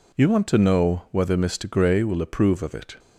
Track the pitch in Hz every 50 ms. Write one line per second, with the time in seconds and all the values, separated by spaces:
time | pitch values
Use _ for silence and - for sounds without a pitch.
0 | _ _ _ - 131 180 226 214 208 - - 110 101 95 95 90 87 87 87 87
1 | - _ - 95 92 87 92 90 90 87 - - - 95 - 98 92 90 90 101
2 | 113 110 95 85 82 - - - 107 98 92 - 92 76 - 57 - - - -
3 | _ _ _